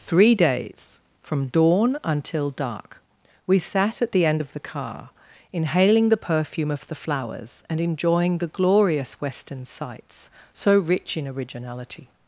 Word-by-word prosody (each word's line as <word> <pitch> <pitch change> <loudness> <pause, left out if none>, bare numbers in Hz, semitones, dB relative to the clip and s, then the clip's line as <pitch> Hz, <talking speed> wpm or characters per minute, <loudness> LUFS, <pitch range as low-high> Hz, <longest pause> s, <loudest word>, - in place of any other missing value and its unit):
Three 205 +7 +6
days, 145 - -1 0.2
from 140 -3 -3
dawn 175 - +4
until 150 -1 -2
dark, 135 -5 -8 0.5
we 190 +1 +5
sat 200 +6 -1
at 240 -1 0
the 180 -3 +4
end 155 0 +2
of 140 - -7
the - - -7
car - - -9 0.4
inhaling 190 +7 +4
the 225 - +5
perfume 155 -3 -2
of 145 - -5
the 160 - -8
flowers 130 -7 -6
and 160 -1 -2
enjoying 170 +1 +1
the 175 - -2
glorious 185 -5 +2
Western 135 -2 -7
sights - - -6 0.2
so 200 0 +4
rich 180 -2 -1
in 145 -3 -4
originality. 125 -1 -9
160 Hz, 145 wpm, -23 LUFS, 140-185 Hz, 0.5 s, Three